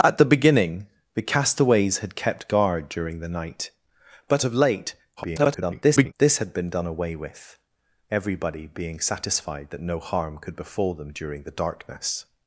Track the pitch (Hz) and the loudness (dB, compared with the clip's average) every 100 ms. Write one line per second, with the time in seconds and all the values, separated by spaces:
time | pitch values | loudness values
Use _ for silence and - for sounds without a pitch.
0 | - - 139 143 147 135 87 87 104 _ | 2 4 4 6 6 6 4 -2 -12 _
1 | _ - - 143 135 - 131 110 101 - | _ -6 0 0 0 2 4 6 4 -2
2 | 98 - 117 - - 104 101 85 73 - | -6 -4 -4 -4 0 2 4 0 -4 -6
3 | 82 82 82 85 82 - - _ _ _ | -6 -6 -6 -6 -8 -10 -14 _ _ _
4 | _ - _ 139 127 120 143 98 - - | _ -20 _ 0 2 2 2 2 -6 -14
5 | _ - 87 80 143 - 90 85 147 147 | _ -10 -6 2 2 2 -4 2 4 6
6 | 131 - 147 - 98 95 87 90 85 82 | 2 4 4 4 -2 -4 -4 -4 -4 -4
7 | 85 80 76 - - - _ _ _ _ | -4 -4 -10 -12 -20 -20 _ _ _ _
8 | _ 104 101 92 82 78 78 76 82 80 | _ -2 -2 -2 -4 -6 -12 -8 -8 -4
9 | - 87 98 - - 73 73 - 87 85 | -4 -4 -4 -4 -4 -10 -10 -8 -4 -4
10 | - 92 80 76 - 80 80 - 95 80 | -2 -2 -2 -8 -12 -12 -8 -2 -2 -2
11 | 73 73 78 73 73 71 85 - - 65 | -10 -8 -8 -8 -10 -4 -4 -4 -16 -10
12 | - - - _ | -8 -8 -12 _